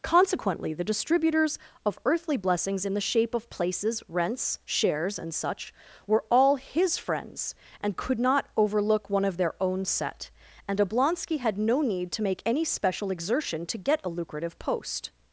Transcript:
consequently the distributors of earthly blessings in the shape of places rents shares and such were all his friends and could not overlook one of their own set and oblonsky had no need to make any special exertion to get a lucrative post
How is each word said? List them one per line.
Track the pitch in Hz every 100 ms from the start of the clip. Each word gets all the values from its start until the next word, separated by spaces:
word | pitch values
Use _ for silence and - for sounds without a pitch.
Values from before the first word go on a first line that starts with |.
consequently | - 339 381 - 202 170 160
the | 156
distributors | 175 175 - 339 320 311 311 - - -
of | 208 -
earthly | - 330 - 269
blessings | 185 175 - 196
in | 196
the | 202
shape | - 233 233
of | 233 -
places | - 180 185 208 226 -
rents | 170 170 254 - -
shares | - - 202 151 180 202
and | 165
such | 151 151 - - - - - -
were | 214 -
all | 247 269
his | 277 - 311 370 -
friends | - 151 - - - - - -
and | 208 185
could | - 226
not | 247 277 - -
overlook | 208 208 208 214 -
one | 196
of | 196 175
their | 175 -
own | 185 185
set | 190 - 143 - - - - - -
and | 196
oblonsky | 196 226 277 349 - 311
had | 247 196
no | 214 269
need | 277 185 175
to | -
make | 202 185 240
any | 262
special | 320 - 190 - 196
exertion | 180 165 269 - 160 165
to | 208
get | 185 302
a | 185
lucrative | 170 170 151 170 -
post | - 170 - - - _ _